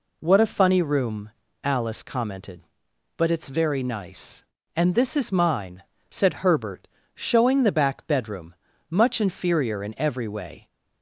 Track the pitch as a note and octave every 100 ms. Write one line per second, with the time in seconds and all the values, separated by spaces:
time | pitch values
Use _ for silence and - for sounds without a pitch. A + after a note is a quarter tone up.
0 | _ _ D#3 G3 A3 - F#3 F#3 D3+ C#3+
1 | A#2+ G#2+ G#2 _ _ _ C#3+ C3 A#2 A2
2 | - C3 A2 G2 G2+ F2 _ _ _ _
3 | _ - E3 E3 - C#3 D#3+ C#3 B2+ A2
4 | F2+ F#2 - - _ _ _ - F3+ F3+
5 | C4 D4+ A#3+ F#3 F3 B2 F#2 F2+ _ _
6 | _ - F#3+ - F#3 D3+ A2 F#2 _ _
7 | _ - - A3+ B3 C#4 A#3 D3+ C#3 -
8 | - C#3 A2 G2 E2 _ _ _ _ F3
9 | A#3+ - G3+ - F3+ E3+ A#2+ G#2 G2+ A2
10 | D3+ B2+ A2 G#2 E2+ D2+ _ _ _ _